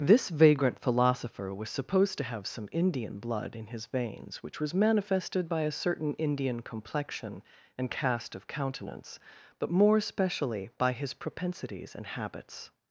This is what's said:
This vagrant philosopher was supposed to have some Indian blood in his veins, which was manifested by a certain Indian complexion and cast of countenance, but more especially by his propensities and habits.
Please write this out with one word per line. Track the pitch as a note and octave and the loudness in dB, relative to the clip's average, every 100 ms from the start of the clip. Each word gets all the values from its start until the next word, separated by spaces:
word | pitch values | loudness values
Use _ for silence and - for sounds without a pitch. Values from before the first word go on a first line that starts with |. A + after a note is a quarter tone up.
This | D3 B3 - | 8 6 6
vagrant | D#3 D#3 D3 C3+ A2 | 8 8 8 2 2
philosopher | B2+ A#2+ B2 B2 A#2 - F#2+ | 0 6 4 4 -6 -6 -6
was | G2 A2 | -6 -6
supposed | - B2+ F#3+ G3 - | -6 0 2 2 0
to | |
have | A#2+ A2+ G2 | -4 -6 -8
some | - G#2 | -10 -4
Indian | E3 F3+ C#3 A2+ G2+ | 0 0 0 -6 -6
blood | A#2 A2+ G2 | -4 -4 -4
in | A2+ G#2+ | -8 -10
his | A2+ | -10
veins, | - C3 A#2+ - A#2 - | -4 -2 -2 -6 -12 -12
which | - - | -12 -6
was | D3+ | -2
manifested | F3 G#3+ G#3+ - F#3+ - F#3+ E3 | 2 4 2 2 -2 0 -4 -2
by | D#3+ | 0
a | D#3 | 0
certain | C#3+ F3 - D3+ | 0 -2 0 -2
Indian | - D#3 C#3 C3+ A#2+ | 0 0 0 0 -2
complexion | - A2 - D3+ D3 - A2 G#2 - - _ - | -6 -10 -4 -4 -4 -8 -8 -10 -14 -20 _ -6
and | B2+ | -6
cast | - C#3 A#2+ - | 0 0 0 -4
of | - - | -12 -10
countenance, | - C3+ C3 F#2 - - - - - - _ | -4 -4 -4 -10 -10 -14 -20 -20 -20 -20 _
but | - | 0
more | F3+ G#3 G#3+ | 4 6 6
especially | G#3 - F#3 - C3+ G#2+ G#2 _ | 0 -2 0 0 -2 -2 -6 _
by | B2+ | 0
his | A#2+ C#3 | 2 -6
propensities | - D#3 - F3+ F3 A#2+ F#2 E2 | -6 -8 -4 -4 -4 -8 -8 -10
and | - G#2+ | -10 -8
habits. | - G#2+ - - - - _ _ | -6 -6 -8 -14 -16 -16 _ _